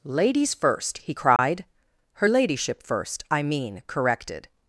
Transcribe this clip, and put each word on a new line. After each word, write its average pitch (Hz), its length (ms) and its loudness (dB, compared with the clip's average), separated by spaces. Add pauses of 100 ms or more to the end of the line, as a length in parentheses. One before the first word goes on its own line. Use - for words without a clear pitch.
"Ladies 233 500 0
first!" - 460 -2
he - 140 -8
cried. 135 540 2 (480)
"Her 202 160 2
ladyship 220 560 0
first, - 480 -4
I 147 120 2
mean," 135 440 -4
corrected. 120 640 -2 (200)